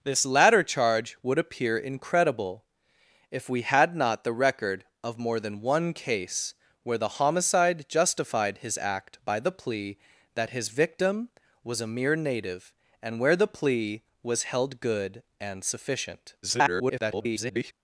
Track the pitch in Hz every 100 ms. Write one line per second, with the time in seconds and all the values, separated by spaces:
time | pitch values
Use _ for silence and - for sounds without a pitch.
0 | 139 131 135 131 190 226 - 147 117 113
1 | 117 - 123 143 165 - 120 113 131 135
2 | - 175 165 113 95 98 _ _ _ _
3 | _ _ _ 131 - 127 113 135 165 170
4 | 123 107 123 117 135 - 104 95 - _
5 | 120 117 117 113 107 104 113 151 170 160
6 | - 107 90 - - - _ _ 120 117
7 | 107 - 143 170 175 185 175 170 143 156
8 | 180 - 143 117 104 98 117 - 101 95
9 | - - - 104 156 180 - 110 101 98
10 | _ _ _ - 113 123 107 117 165 -
11 | 185 208 240 _ _ _ 113 117 113 117
12 | 131 160 151 120 98 92 - _ _ _
13 | 117 113 131 180 208 - 147 120 107 107
14 | _ _ 120 117 - 127 139 131 120 104
15 | 98 113 _ _ 101 95 - 117 - 131
16 | - 92 - _ 95 117 143 90 127 127
17 | 107 98 117 110 113 107 - _